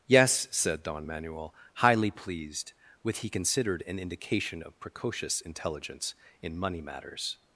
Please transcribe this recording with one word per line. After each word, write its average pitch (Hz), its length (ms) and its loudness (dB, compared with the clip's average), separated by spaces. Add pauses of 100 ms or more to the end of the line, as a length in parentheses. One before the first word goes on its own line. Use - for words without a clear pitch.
"Yes," 131 440 8
said 80 320 0
Don 76 240 -6
Manuel, 80 500 -8 (200)
highly 110 360 6
pleased 80 640 -8 (280)
with 110 180 0
he 110 100 -4
considered 98 580 0
an 92 120 -6
indication 90 600 -4
of 80 180 -16
precocious - 640 -6
intelligence - 760 -6 (260)
in 85 160 -6
money 90 240 -2
matters. - 560 -10 (180)